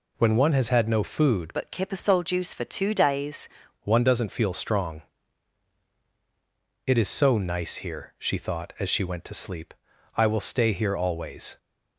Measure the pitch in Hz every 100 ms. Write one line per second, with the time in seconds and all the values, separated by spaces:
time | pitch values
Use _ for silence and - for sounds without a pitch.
0 | _ _ 113 110 151 139 117 120 110 110
1 | 95 - 151 101 82 - - - 190 190
2 | - 185 165 185 180 - 120 - 202 196
3 | 147 139 143 147 - - - _ - 113
4 | 123 120 107 - 104 87 - 104 87 78
5 | - _ _ _ _ _ _ _ _ _
6 | _ _ _ _ _ _ _ _ - 120
7 | 104 - 139 113 92 87 87 - 92 78
8 | - _ - 95 - 85 85 - 98 -
9 | 90 87 - - - 85 80 - _ _
10 | _ - 110 107 - - 113 92 104 92
11 | 90 82 78 69 - - _ _ _